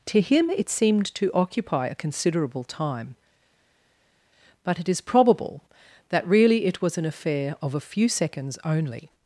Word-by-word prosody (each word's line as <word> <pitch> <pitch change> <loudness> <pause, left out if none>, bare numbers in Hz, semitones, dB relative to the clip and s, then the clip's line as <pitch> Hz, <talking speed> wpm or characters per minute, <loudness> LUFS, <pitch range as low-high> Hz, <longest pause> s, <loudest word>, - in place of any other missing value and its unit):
To 215 - +4
him 315 - +3
it 380 - -2
seemed 210 -3 +2
to 195 -2 -1
occupy 180 - -1
a - - -6
considerable 150 -4 -2
time, 125 -2 -7 1.5
but 180 -1 -2
it 175 - -8
is 185 -2 +1
probable 245 -2 +3 0.4
that - - 0
really 220 +2 +5
it 185 0 -2
was 175 -1 -1
an 165 - -2
affair 145 -2 -4
of 140 -2 -4
a 150 - -2
few 215 +10 0
seconds 140 - -3
only. 155 -2 -4
175 Hz, 155 wpm, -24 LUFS, 145-210 Hz, 1.5 s, really